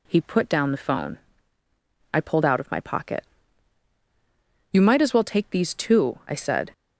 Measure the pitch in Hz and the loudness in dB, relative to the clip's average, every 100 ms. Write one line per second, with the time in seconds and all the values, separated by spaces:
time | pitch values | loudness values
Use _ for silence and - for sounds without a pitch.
0 | _ 170 - 226 226 160 139 139 - 135 | _ -2 0 -2 0 -2 0 -4 -4 -4
1 | 71 - _ _ _ _ _ _ _ _ | -4 -12 _ _ _ _ _ _ _ _
2 | _ 156 - 160 151 131 - - - - | _ -4 -2 0 2 0 -2 -10 -6 -8
3 | - - _ _ _ _ _ _ _ _ | -6 -10 _ _ _ _ _ _ _ _
4 | _ _ _ _ _ _ _ 190 196 277 | _ _ _ _ _ _ _ 4 6 4
5 | 294 240 214 208 - 180 180 - - 226 | 4 2 0 -2 -2 -4 -4 -6 2 2
6 | 131 - - - - 90 - _ _ | 2 -4 -10 -8 -4 -4 -4 _ _